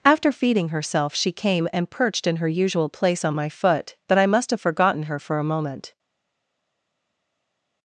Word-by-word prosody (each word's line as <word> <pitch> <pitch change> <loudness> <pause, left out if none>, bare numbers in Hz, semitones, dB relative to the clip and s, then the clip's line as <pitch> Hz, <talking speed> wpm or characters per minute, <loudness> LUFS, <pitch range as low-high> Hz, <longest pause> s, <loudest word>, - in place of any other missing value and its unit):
After 300 +2 +6
feeding 240 -9 +1
herself 150 -1 -2
she 185 - +1
came 180 -2 0
and 175 -1 -2
perched 240 -2 -1
in 170 -2 +1
her 165 0 -2
usual 170 -1 0
place 175 +2 -1
on 155 -2 0
my 150 0 -3
foot, - - 0
but 190 - +4
I 195 - +7
must 220 +5 +2
have 240 -4 -1
forgotten 175 -1 +2
her 150 -1 -6
for 150 +1 -4
a 150 +1 -2
moment. 155 -4 -5
175 Hz, 175 wpm, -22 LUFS, 155-200 Hz, -, I